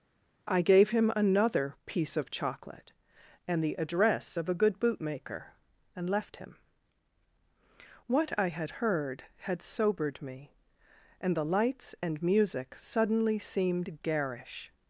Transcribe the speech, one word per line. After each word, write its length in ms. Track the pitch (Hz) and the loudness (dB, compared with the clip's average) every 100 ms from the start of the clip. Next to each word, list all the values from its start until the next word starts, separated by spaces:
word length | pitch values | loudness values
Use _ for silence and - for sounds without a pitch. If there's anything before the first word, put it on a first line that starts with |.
| _ _ _ _ - | _ _ _ _ -2
I 120 | 185 | 2
gave 280 | 175 190 208 | 8 8 8
him 220 | 226 220 | 4 2
another 600 | 214 202 190 226 156 139 - | 2 4 4 4 0 -2 -6
piece 320 | - - 156 160 | -6 -2 -2 -2
of 140 | 135 | -4
chocolate 640 | - 139 127 - - - _ _ _ - - - | -4 -4 -6 -14 -18 -20 _ _ _ -20 -16 -4
and 160 | 170 | -2
the 120 | 156 | 0
address 640 | - 185 170 214 131 - - | -2 -4 2 2 2 -2 -4
of 120 | 165 | -4
a 60 | |
good 240 | 175 214 - | 2 2 2
bootmaker 680 | 233 - 156 151 - 101 - _ _ _ _ - | -2 0 -6 -6 -8 -10 -12 _ _ _ _ -8
and 120 | 175 | -2
left 280 | 202 - - | -2 -4 -16
him. 200 | - - _ _ _ _ _ _ _ _ _ _ _ _ - - | -16 -18 _ _ _ _ _ _ _ _ _ _ _ _ -20 -20
What 260 | - 254 311 - | -2 0 0 0
I 120 | 185 | 0
had 200 | 156 156 | -2 -6
heard 540 | - 233 170 143 135 - _ | -2 0 0 -2 -8 -14 _
had 260 | - 180 | -6 -6
sobered 580 | - - 214 196 151 131 | -6 0 0 2 -4 -4
me, 300 | 139 131 143 _ _ _ _ - _ _ | -12 -12 -18 _ _ _ _ -20 _ _
and 160 | 185 | -2
the 80 | 165 | 0
lights 520 | 151 190 240 277 - - | 0 2 0 -2 -14 -8
and 220 | 175 156 | -6 -2
music 540 | 170 208 208 131 131 - | 2 4 2 -2 -8 -14
suddenly 640 | - 226 220 220 220 214 | -4 0 2 2 2 0
seemed 580 | - 202 185 180 175 156 | -2 0 0 0 -4 -6
garish. 680 | 165 156 135 120 - - - _ | -2 -2 -2 -6 -12 -16 -16 _